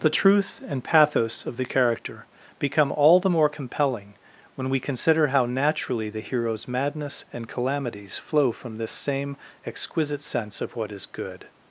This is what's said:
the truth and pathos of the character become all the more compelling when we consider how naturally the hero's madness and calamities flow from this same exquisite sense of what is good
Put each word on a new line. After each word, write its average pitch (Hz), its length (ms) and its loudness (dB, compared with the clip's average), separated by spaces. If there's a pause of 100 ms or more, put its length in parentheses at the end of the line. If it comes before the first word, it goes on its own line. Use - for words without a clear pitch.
the 160 80 4
truth - 580 2
and 139 160 -4
pathos 139 600 2
of 127 120 -6
the 127 80 -2
character 117 600 0 (320)
become 143 340 2
all 151 280 6
the 185 100 2
more 160 200 4
compelling 120 680 -2 (400)
when 131 120 -4
we 131 120 0
consider 151 480 2
how 131 180 4
naturally 127 640 0
the 107 120 -4
hero's 113 460 -2
madness 143 640 -4
and 117 160 -8
calamities 123 720 -4
flow 143 340 2
from 110 260 -10
this 113 120 -4
same 143 480 -4 (260)
exquisite 147 600 -4
sense 107 360 -4
of - 160 -6
what 110 160 -4
is 101 140 -8
good 95 440 -10 (200)